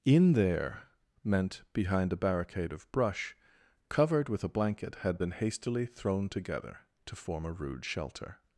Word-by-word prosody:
"'In 165 Hz, +6 st, +9 dB
there' 95 Hz, -, +2 dB, 0.4 s
meant 95 Hz, -2 st, +1 dB
behind 95 Hz, -3 st, +2 dB
a -, -, +1 dB
barricade 90 Hz, -2 st, -1 dB
of 75 Hz, -, -13 dB
brush, -, -, 0 dB, 0.5 s
covered 150 Hz, -2 st, +4 dB
with 105 Hz, -3 st, -2 dB
a -, -, -1 dB
blanket 105 Hz, -1 st, -1 dB
had 90 Hz, -3 st, -2 dB
been 90 Hz, -1 st, -1 dB
hastily 110 Hz, +4 st, -1 dB
thrown 100 Hz, -5 st, -2 dB
together 95 Hz, -1 st, -6 dB, 0.2 s
to -, -, -10 dB
form 80 Hz, -1 st, -6 dB
a 80 Hz, -, -4 dB
rude 70 Hz, -6 st, -7 dB
shelter. -, -, -6 dB
95 Hz, 155 wpm, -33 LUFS, 90-110 Hz, 0.5 s, In